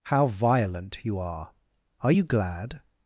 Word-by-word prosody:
How 140 -1 +3
violent 105 -4 0
you 105 -4 -3
are; 85 -3 -8 0.5
are 135 +6 +4
you 195 +4 +6
glad?" 110 - -3
110 Hz, 140 wpm, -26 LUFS, 90-135 Hz, 0.5 s, you